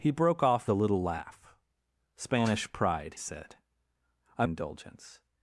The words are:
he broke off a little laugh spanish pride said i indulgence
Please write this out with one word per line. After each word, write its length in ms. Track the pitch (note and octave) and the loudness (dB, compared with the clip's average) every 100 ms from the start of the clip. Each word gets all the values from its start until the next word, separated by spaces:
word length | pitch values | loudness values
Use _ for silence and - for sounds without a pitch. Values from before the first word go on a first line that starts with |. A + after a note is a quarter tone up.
he 80 | D3+ | 0
broke 320 | C#3 E3 E3 | 2 2 4
off 300 | C3+ A#2+ - | 4 2 2
a 60 | G2+ | 2
little 260 | G#2 G2 | 4 2
laugh 540 | F2+ D#2+ - - - _ _ _ _ _ _ _ | 0 -4 -10 -18 -20 _ _ _ _ _ _ _
spanish 560 | - B2 A2+ G#2 - | -2 0 2 0 -4
pride 440 | - G2 D#2+ D2+ | 0 0 0 -6
said 420 | - - D2+ D2+ - _ _ _ _ _ _ _ | -12 -12 -12 -14 -20 _ _ _ _ _ _ _
i 120 | - | -4
indulgence 760 | G2+ D#2+ D2+ - - - - - _ _ | -2 -2 -8 -10 -18 -20 -20 -20 _ _